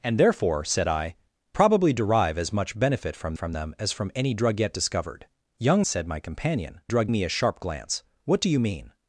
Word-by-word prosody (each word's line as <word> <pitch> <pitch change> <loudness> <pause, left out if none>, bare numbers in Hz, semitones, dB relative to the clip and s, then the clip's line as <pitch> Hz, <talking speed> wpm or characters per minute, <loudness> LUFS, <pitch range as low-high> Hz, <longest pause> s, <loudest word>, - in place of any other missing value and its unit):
"And 115 -2 -1
therefore," - - +4
said - - +1
I, 80 +1 -2 0.4
"probably 195 -6 +6
derive 110 -8 +2
as 85 +2 -2
much 105 +1 -3
benefit 130 -1 0
from 80 0 -7
from 85 +1 -6
them 75 -1 -7
as 105 -2 -1
from 105 -3 -5
any 130 0 0
drug 115 -1 +1
yet 110 - 0
discovered." - - -3 0.3
"Young," 190 - +4
said 85 - -1
my 80 -3 -6
companion, 80 +1 -5
drug 115 0 +1
me 110 -4 +1
a 85 - -2
sharp - - 0
glance, - - -5 0.2
"what 195 +6 +2
do 200 - +3
you 145 -4 +3
mean?" 110 -5 -2
110 Hz, 205 wpm, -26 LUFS, 85-125 Hz, 0.4 s, probably